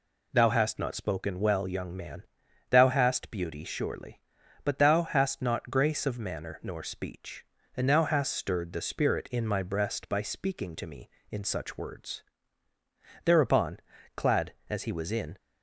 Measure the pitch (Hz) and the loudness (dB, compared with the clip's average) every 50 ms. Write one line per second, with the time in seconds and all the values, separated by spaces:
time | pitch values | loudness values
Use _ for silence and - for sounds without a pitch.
0 | _ _ _ _ _ _ - 123 117 113 110 123 107 107 - - 82 65 - - | _ _ _ _ _ _ 2 4 4 4 4 2 0 0 -2 -4 -4 -4 -4 -4
1 | - 107 95 92 - 101 92 90 101 107 104 95 98 95 90 92 92 90 90 92 | -2 -2 -2 0 -2 -4 -2 0 2 2 2 2 0 -2 -4 -4 -4 -6 -6 -8
2 | 87 78 - 90 - _ _ _ _ _ _ _ _ _ - 127 131 127 123 143 | -8 -8 -10 -12 -14 _ _ _ _ _ _ _ _ _ 8 8 8 8 6 4
3 | 123 123 127 - - - - 104 90 82 73 76 82 - - - 117 80 53 50 | 2 2 2 -2 -8 -6 -4 -4 -4 -4 -4 -8 -10 -8 -6 -4 -4 -4 -4 -6
4 | 50 - - _ _ _ _ _ _ _ - - - 147 139 - 147 147 156 170 | -10 -14 -14 _ _ _ _ _ _ _ -20 -4 -4 -4 2 4 6 6 6 4
5 | 165 - - 143 135 131 - _ 127 120 117 - - - - 131 139 156 147 - | 2 2 2 2 2 2 0 _ 0 0 0 0 -2 0 2 2 2 2 0 0
6 | - 139 120 123 107 95 85 78 80 80 80 - - 98 87 82 - - - - | -2 -2 -2 -2 -4 -4 -4 -4 -6 -8 -10 -8 -8 -6 -6 -6 -6 -8 -8 -6
7 | 95 71 - _ - - - - - _ _ _ _ _ _ 127 127 135 143 160 | -8 -8 -8 _ -14 -14 -14 -14 -18 _ _ _ _ _ _ -2 2 2 4 2
8 | 160 143 160 143 139 - - - - - 92 87 87 85 90 85 - - - - | 2 2 0 0 0 -2 -6 -4 -2 -2 -2 -2 -2 -4 -6 -6 -6 -6 -2 0
9 | 147 135 95 80 - - - 120 117 110 104 98 92 92 98 101 104 104 - - | 2 2 2 0 -2 -4 -4 -2 0 0 0 -2 -2 -2 0 -2 0 -2 -4 -10
10 | - _ 101 101 104 - - - - 196 185 - 101 87 80 - 98 82 73 62 | -6 _ -4 -4 -2 -4 -8 -4 -4 -6 -4 -4 -8 -8 -6 -8 -8 -10 -10 -12
11 | 58 _ _ _ _ _ - 101 98 - - 90 - - - - 85 69 - - | -14 _ _ _ _ _ -8 -6 -4 -4 -4 -4 -6 -6 -8 -6 -8 -8 -8 -12
12 | _ - - - _ _ _ _ _ _ _ _ _ _ _ _ _ _ _ _ | _ -14 -14 -14 _ _ _ _ _ _ _ _ _ _ _ _ _ _ _ _
13 | _ - - - _ 170 170 165 135 - 139 117 87 78 90 - _ _ - - | _ -20 -20 -2 _ 4 6 6 6 6 4 2 2 0 -6 -12 _ _ -20 -20
14 | - - _ - - 131 117 92 80 82 - _ _ - 107 98 - 117 95 82 | -20 -16 _ -2 0 2 2 2 0 -2 -10 _ _ -6 -6 -4 -4 -4 -4 -4
15 | 80 85 107 117 85 76 98 - _ _ _ _ | -2 -2 -2 -4 -4 -6 -10 -14 _ _ _ _